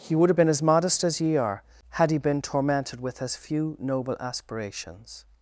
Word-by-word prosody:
He 160 - -3
would 175 +3 +6
have 180 - 0
been 170 -2 +6
as 155 -1 +2
modest 165 +3 +4
as 170 -1 +1
ye 160 -1 +1
are, 100 -7 -1 0.3
had 165 - +2
he 155 - +2
been 145 0 0
tormented 140 -2 -2
with 130 0 -8
as 130 -2 -4
few 155 0 -4
noble 130 0 -3
aspirations. 105 - -9
145 Hz, 200 wpm, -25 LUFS, 125-160 Hz, 0.3 s, would